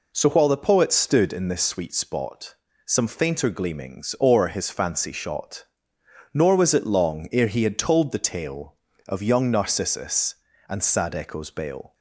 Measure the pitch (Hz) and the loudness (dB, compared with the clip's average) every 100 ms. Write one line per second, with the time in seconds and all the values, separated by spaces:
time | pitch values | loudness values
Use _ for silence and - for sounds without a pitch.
0 | _ - 147 165 147 139 - 190 156 - | _ 0 4 4 4 2 4 4 4 2
1 | - 131 90 92 92 87 - - 85 - | 4 4 4 0 -4 -2 -4 -4 -6 -6
2 | - 78 65 - - _ _ _ - - | -4 -6 -6 -10 -20 _ _ _ -2 0
3 | 113 - 165 165 127 87 90 76 65 - | 0 0 -2 0 -2 -2 -4 -4 -10 -12
4 | - - 135 117 87 95 - - 90 82 | -12 0 4 4 4 -2 -6 -4 -2 -2
5 | - - 87 73 - - - _ _ _ | -6 -6 -6 -8 -8 -20 -20 _ _ _
6 | _ - - 143 175 190 180 143 104 98 | _ -20 -8 2 4 4 4 2 2 2
7 | 85 80 78 123 117 113 110 101 - 160 | 2 -2 -2 0 2 2 0 0 2 2
8 | 147 - - 90 76 69 73 _ _ _ | 2 -2 -4 -4 -8 -10 -12 _ _ _
9 | - 95 104 123 127 110 98 - 92 - | -8 -4 2 2 4 0 0 -2 -2 -4
10 | 67 - - - _ _ - 95 - 104 | -4 -4 -4 -8 _ _ -8 -4 0 0
11 | 85 82 73 78 76 - 76 65 - _ | -2 -4 -8 -10 -8 -8 -8 -8 -14 _